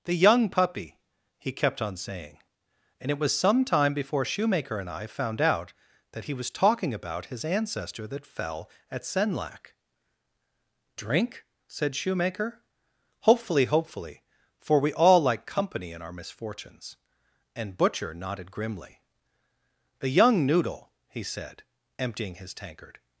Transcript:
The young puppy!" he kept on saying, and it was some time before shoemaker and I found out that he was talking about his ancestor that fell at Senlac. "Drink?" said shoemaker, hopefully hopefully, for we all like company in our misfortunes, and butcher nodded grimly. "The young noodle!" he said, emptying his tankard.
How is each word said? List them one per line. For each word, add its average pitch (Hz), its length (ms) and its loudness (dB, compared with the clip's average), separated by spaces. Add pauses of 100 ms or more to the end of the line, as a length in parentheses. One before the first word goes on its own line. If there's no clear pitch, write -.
The 175 100 0
young 208 340 6
puppy!" 170 500 -2 (380)
he - 140 -6
kept - 280 0
on 101 160 -4
saying, 85 440 -12 (600)
and 135 120 -4
it 143 80 -2
was 147 180 0
some 233 260 4
time 147 300 2
before 139 320 -2
shoemaker 175 540 -2
and 92 100 -6
I 85 160 -6
found 113 340 -4
out 110 340 0 (400)
that 110 120 -8
he 147 80 -6
was 123 160 -6
talking 196 420 2
about 90 380 -6
his - 160 -10
ancestor 156 640 -4
that 135 180 -10
fell 82 420 -6 (220)
at 127 140 -8
Senlac. 175 720 -4 (1200)
"Drink?" 147 500 -2 (220)
said 147 280 -4
shoemaker, 185 680 -4 (580)
hopefully 180 440 6
hopefully, 104 580 -4 (360)
for 151 200 4
we 143 120 2
all 180 280 8
like 123 260 0
company 92 460 -4
in 82 100 -12
our 85 120 -10
misfortunes, - 840 -12 (580)
and 104 220 -8
butcher 104 380 0
nodded 92 340 -8
grimly. 104 540 -8 (960)
"The 135 100 -2
young 180 380 6
noodle!" 135 440 0 (180)
he 120 120 -8
said, - 400 -10 (380)
emptying 110 360 -6
his 92 200 -14
tankard. - 420 -16 (240)